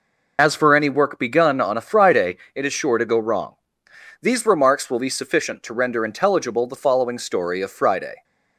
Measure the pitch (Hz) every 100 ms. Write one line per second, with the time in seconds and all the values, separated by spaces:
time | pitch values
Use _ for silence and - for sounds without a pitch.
0 | _ _ _ - 151 - 156 147 147 135
1 | 139 - 123 151 160 135 98 107 - 214
2 | 190 127 90 90 - - 139 - 147 113
3 | 113 117 110 101 76 _ _ _ _ -
4 | - - 180 247 220 175 131 139 - 120
5 | 131 - 131 165 - 101 - 117 123 117
6 | 110 107 196 180 127 110 123 131 143 127
7 | 123 120 - 101 87 92 95 - 127 95
8 | 73 - _ _ _